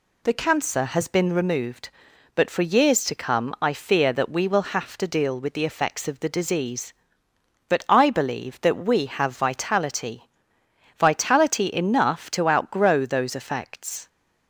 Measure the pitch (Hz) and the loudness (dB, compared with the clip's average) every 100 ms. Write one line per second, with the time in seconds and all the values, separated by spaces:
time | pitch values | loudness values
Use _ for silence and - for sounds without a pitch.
0 | _ _ - 233 320 320 - 131 131 170 | _ _ -2 -2 0 0 0 -4 -2 -2
1 | 170 185 180 175 180 156 120 123 - _ | 0 0 2 0 0 -2 -4 -10 -16 _
2 | _ _ _ - - - 175 208 294 247 | _ _ _ -2 0 0 2 4 4 2
3 | - - - 120 120 - 156 143 - 185 | 0 -6 -2 0 -2 -4 -4 -4 0 4
4 | 139 127 - 160 185 202 190 190 - - | 4 2 -2 0 0 0 0 -6 -6 -6
5 | 185 160 143 127 139 151 156 - 143 - | -2 0 0 -2 -6 -4 -4 -2 -4 -4
6 | - 139 160 175 170 170 123 123 - _ | -10 -6 -4 -4 -2 -2 -4 -8 -12 _
7 | _ _ _ _ _ _ _ 175 - 214 | _ _ _ _ _ _ _ -2 4 6
8 | 285 208 135 120 123 - 170 110 180 233 | 6 2 -2 -4 -10 -2 0 0 0 0
9 | 139 - 139 127 131 131 - 208 151 - | 0 -2 -4 0 -4 -2 -2 -2 -2 -6
10 | 120 120 _ _ _ _ _ _ _ _ | -8 -10 _ _ _ _ _ _ _ _
11 | 160 139 - 277 320 - 196 - 180 247 | 2 2 2 4 4 2 -2 -2 0 2
12 | 127 127 - - 160 151 - 190 202 151 | 0 -2 -6 -2 2 0 0 2 4 4
13 | 131 135 127 135 - 135 - - - - | 0 -2 -2 -8 -8 -8 -8 -14 -12 -12
14 | - _ _ _ | -14 _ _ _